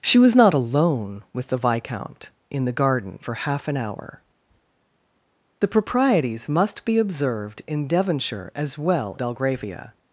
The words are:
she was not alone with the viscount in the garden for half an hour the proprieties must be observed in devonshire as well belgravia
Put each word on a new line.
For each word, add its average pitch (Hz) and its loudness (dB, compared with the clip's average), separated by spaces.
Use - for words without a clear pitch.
she - 4
was 240 8
not 226 8
alone 120 0
with 123 -6
the 127 0
viscount 117 -4
in 135 -2
the 123 -2
garden 123 -2
for 120 -8
half 143 -6
an 143 -4
hour - -8
the 202 2
proprieties 208 0
must 170 0
be 226 0
observed 135 -2
in 151 -4
devonshire 151 -2
as 147 -6
well 147 -2
belgravia 120 -4